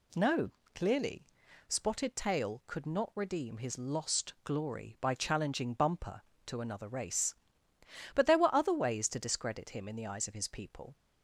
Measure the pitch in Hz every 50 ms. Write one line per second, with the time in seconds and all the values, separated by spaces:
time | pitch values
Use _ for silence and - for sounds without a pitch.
0 | _ _ - 165 196 269 330 302 113 - _ _ _ _ _ - - 196 247 285
1 | 226 101 - - - - _ _ _ - - - - - - - - 214 220 -
2 | 277 254 _ - - 214 190 151 113 101 107 127 _ - - 160 143 151 160 190
3 | 233 - _ 208 202 190 185 170 131 113 107 110 127 127 - - 123 131 143 160
4 | 156 - - - - - - _ _ - 143 151 156 151 113 110 104 110 110 _
5 | - 131 127 - - - 156 156 156 143 135 - 131 120 120 - 147 156 175 -
6 | - 110 90 95 _ _ _ _ _ - 131 117 117 117 104 95 107 104 117 131
7 | 113 87 - - - - - _ _ _ _ _ _ _ _ _ - - - -
8 | - - - 277 262 311 320 320 339 320 - 277 311 392 359 302 180 123 113 107
9 | 110 - - 120 - 117 - - - 117 110 - - - - 117 95 104 110 113
10 | 113 104 98 104 - - 104 107 - - - - 101 - - - - - 139 _
11 | _ _ _ _